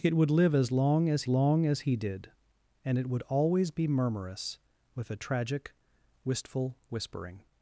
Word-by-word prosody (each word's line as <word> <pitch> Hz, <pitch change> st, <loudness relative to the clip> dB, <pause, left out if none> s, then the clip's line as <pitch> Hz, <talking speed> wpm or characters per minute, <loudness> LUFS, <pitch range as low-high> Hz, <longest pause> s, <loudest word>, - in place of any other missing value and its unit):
It 165 Hz, -1 st, +3 dB
would 160 Hz, -2 st, +4 dB
live 170 Hz, 0 st, +5 dB
as 130 Hz, -3 st, +3 dB
long 145 Hz, +5 st, +3 dB
as 150 Hz, -2 st, +1 dB
long 145 Hz, +5 st, +4 dB
as 145 Hz, -2 st, +1 dB
he 135 Hz, -2 st, 0 dB
did, 100 Hz, -4 st, -7 dB, 0.5 s
and 130 Hz, -1 st, 0 dB
it 130 Hz, 0 st, -2 dB
would 125 Hz, -1 st, -2 dB
always 165 Hz, +6 st, +2 dB
be 160 Hz, +1 st, -2 dB
murmurous 110 Hz, -8 st, -2 dB, 0.4 s
with 115 Hz, -3 st, -7 dB
a -, -, -5 dB
tragic, 130 Hz, +5 st, -4 dB, 0.5 s
wistful 130 Hz, 0 st, -3 dB
whispering. 95 Hz, -4 st, -8 dB
130 Hz, 165 wpm, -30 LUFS, 120-150 Hz, 0.5 s, live